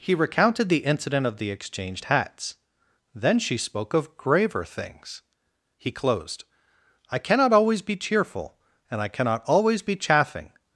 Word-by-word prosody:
He 185 - +2
recounted 215 +8 +3
the 165 -5 +2
incident 140 -2 0
of 110 -3 -5
the 105 -2 -5
exchanged 95 -2 -9
hats; - - -1 0.6
then 210 - +2
she 225 - -1
spoke 105 -2 -5
of 160 0 -1
graver 215 +5 +1
things. - - -12 0.6
He - - -6
closed: - - -3 0.7
I - - -2
cannot 265 -4 +4
always 215 -2 +5
be 210 - -3
cheerful, 205 0 -2 0.3
and 110 - -5
I 105 -1 -3
cannot 115 0 -1
always 220 +1 +3
be 200 -1 -2
chaffing. 150 - +1
160 Hz, 150 wpm, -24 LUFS, -, 0.7 s, always